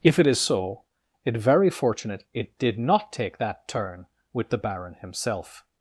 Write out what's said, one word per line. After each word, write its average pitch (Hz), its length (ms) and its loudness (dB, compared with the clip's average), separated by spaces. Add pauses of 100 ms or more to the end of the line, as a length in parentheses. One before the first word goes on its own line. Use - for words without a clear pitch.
If 151 140 6
it 170 80 6
is 135 140 4
so, 98 460 -4 (400)
it 117 120 -2
very 143 320 4
fortunate 107 540 -2 (100)
it - 240 -8
did 113 220 0
not 180 340 0
take - 260 -6
that 107 280 -4
turn 92 400 -6 (260)
with 117 160 -2
the 120 100 0
Baron 90 440 -6
himself. - 640 -6 (160)